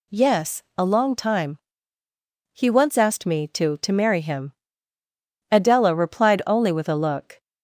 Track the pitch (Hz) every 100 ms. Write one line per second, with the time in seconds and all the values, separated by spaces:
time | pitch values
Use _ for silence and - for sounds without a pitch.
0 | _ 202 269 196 156 - _ - 185 214
1 | 269 240 220 208 147 147 _ _ _ _
2 | _ _ _ _ _ _ 247 233 294 247
3 | 214 - 185 160 151 - 160 147 - 196
4 | 220 180 156 139 139 _ _ _ _ _
5 | _ _ _ _ _ 214 208 254 202 160
6 | 170 - 220 202 - 220 220 160 156 151
7 | 156 143 _ - _ _